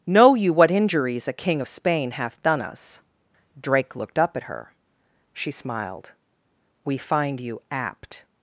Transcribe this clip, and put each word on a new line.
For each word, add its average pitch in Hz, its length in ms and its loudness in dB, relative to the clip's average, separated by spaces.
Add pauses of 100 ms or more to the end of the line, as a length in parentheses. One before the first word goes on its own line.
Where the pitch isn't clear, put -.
Know 226 280 8
you 202 200 2
what 165 180 6
injuries 156 560 0
a 131 60 -4
King 160 280 -2
of 127 80 -4
Spain 156 440 -2
Hath 120 300 -8
done 156 200 0
us?" - 400 -12 (580)
Drake 135 360 0
looked 104 220 -8
up 165 200 0
at 120 60 -8
her: 58 320 -14 (580)
she - 180 -8
smiled, 110 640 -10 (720)
"We 139 120 -4
find 143 440 -4
you 117 200 -10 (100)
apt! - 540 -10 (180)